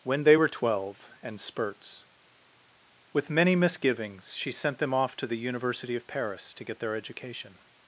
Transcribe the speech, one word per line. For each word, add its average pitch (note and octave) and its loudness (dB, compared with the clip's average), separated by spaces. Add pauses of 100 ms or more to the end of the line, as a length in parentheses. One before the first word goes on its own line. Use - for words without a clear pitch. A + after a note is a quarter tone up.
When C#3 0
they D3+ 12
were D#3 8
twelve G2+ -2 (100)
and G#2+ -10
spurts, - -6 (1040)
with C#3+ 0
many F3 4
misgivings A#2 0
she - -6
sent C#3+ -4
them C#3 -2
off C3 0
to B2+ -6
the A#2 -4
University B2 -4
of A2+ -8
Paris G#2+ -8
to - -16
get G#2+ -10
their A2 -4
education. A2 -12 (280)